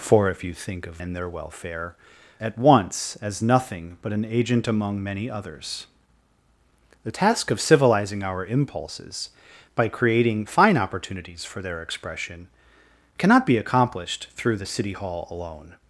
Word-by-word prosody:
For 100 -4 +5
if - - -11
you 90 -2 -7
think 90 +1 -9
of 85 +1 -13
and 90 0 -8
their 90 0 -6
welfare, 85 -1 -10 0.5
at 110 0 -6
once 125 -8 +5
as 105 0 -6
nothing 110 -9 +1
but 110 +3 -6
an 105 +1 -2
agent 120 0 +1
among 100 -3 -1
many 100 +5 -5
others. 105 -3 -9 1.2
The 110 - -7
task 215 - +2
of - - 0
civilizing 105 -9 +5
our 95 0 -5
impulses 130 +5 -4 0.5
by 115 -3 +2
creating 115 -3 +2
fine - - +6
opportunities 90 -2 -6
for - - -10
their 90 -4 -7
expression 85 +1 -8 0.7
cannot 245 +8 +7
be 120 - +5
accomplished 120 -5 0
through 115 -2 +1
the 100 -1 -9
City 100 0 -4
Hall 90 -3 -8
alone. 85 -1 -12
100 Hz, 145 wpm, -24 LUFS, 90-115 Hz, 1.2 s, cannot